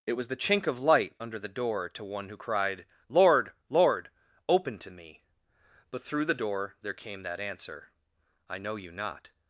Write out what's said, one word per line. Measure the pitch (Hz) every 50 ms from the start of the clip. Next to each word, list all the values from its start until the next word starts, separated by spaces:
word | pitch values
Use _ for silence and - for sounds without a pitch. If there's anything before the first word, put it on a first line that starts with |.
| _
It | -
was | 120 123 123 113
the | 127
chink | - - - 202 202 196
of | 170 127 120
light | 131 156 156 131 101 85 _ _
under | 113 113 113 107
the | 98 101
door | 95 123 123 117 110 98 90 85
to | _ - 110
one | 98 101 101 101 95
who | 107
cried, | 98 - - 110 101 98 98 95 92 90 _ _ _ _
'Lord, | _ 123 165 190 180 156 131 107 98 _ _ _ _
Lord, | 131 165 180 151 113 92 87 - _ _ _ _ _ _ _
open | - 175 190 190 135 110 92
to | - 95
me,' | 92 90 82 80 78 _ _ _ _ _ _ _ _ _ _ _ _ _ _ _
but | - 127 -
through | - 147 147 151
the | 156 160
door | 120 113 104 101 98 98 101 _ _
there | - 104 95
came | - - 110 101 98 92
that | 87 87 90
answer, | 104 101 95 - - - 78 73 - _ _ _ _ _ _ _ _ _ _ _ _ _
'I | 92
know | 95 98 107 110
you | 107 92 85
not. | 85 92 107 101 73 - _ - _ _ _